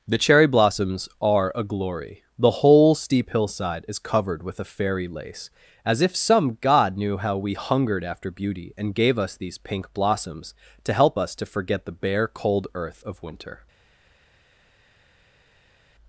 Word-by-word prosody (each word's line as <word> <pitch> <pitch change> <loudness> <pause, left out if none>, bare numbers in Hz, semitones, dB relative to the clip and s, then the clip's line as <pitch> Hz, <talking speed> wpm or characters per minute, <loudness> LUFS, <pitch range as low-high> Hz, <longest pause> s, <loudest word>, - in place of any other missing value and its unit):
The 115 - +1
cherry 150 +6 +7
blossoms 100 -6 +2
are 100 -3 +2
a 120 - -3
glory. 95 -4 -7
The - - +5
whole 150 +2 +7
steep 130 -4 -1
hillside 100 -6 -3
is 105 -1 -7
covered 95 -7 -2
with 95 +4 -11
a 100 - -7
fairy 95 -3 -4
lace, 80 -3 -13 0.3
as 115 +7 0
if 185 0 +2
some 150 - +3
God 135 -9 +3
knew 100 -1 -3
how 100 -1 -3
we 100 +1 -4
hungered 120 -5 -1
after 90 +2 -8
beauty 95 -1 -8
and 105 0 -6
gave 115 +1 +2
us 95 -2 -4
these 90 0 -11
pink 95 -3 -9
blossoms 100 -6 -3 0.3
to - - -1
help - - +3
us - - -4
to - - -7
forget - - -5
the - - -11
bare 100 +5 -2
cold 100 -3 -3
earth 85 -4 -10
of - - -13
winter. - - -15
100 Hz, 160 wpm, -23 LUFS, 95-115 Hz, 0.3 s, cherry